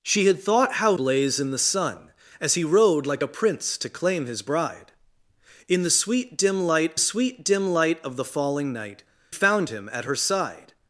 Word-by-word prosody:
She 205 -2 +2
had 190 -1 +3
thought 230 +6 +2
how 215 -3 +2
blaze 135 -2 0
in 140 -1 -3
the 135 - -5
sun, 180 +5 0 0.3
As 155 -2 +3
he 175 - -1
rode 160 -4 +4
like 145 0 -2
a 145 - 0
prince 220 -3 -2
to - - -6
claim 175 -5 -2
his 115 -4 -7
bride: 155 +8 -4 0.8
In 180 0 +1
the 170 - -1
sweet 245 +8 +2
dim 195 -2 +1
light 160 0 +1
sweet 250 +3 0
dim 195 -2 +1
light 165 0 +1
of 135 -1 -9
the 130 - -4
falling 140 0 -3
night 105 -3 -11 0.3
Found 195 -3 +2
him 105 -2 -11
at 120 -1 -6
her 140 +2 -3
side. 195 -1 -2
165 Hz, 195 wpm, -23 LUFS, 135-195 Hz, 0.8 s, rode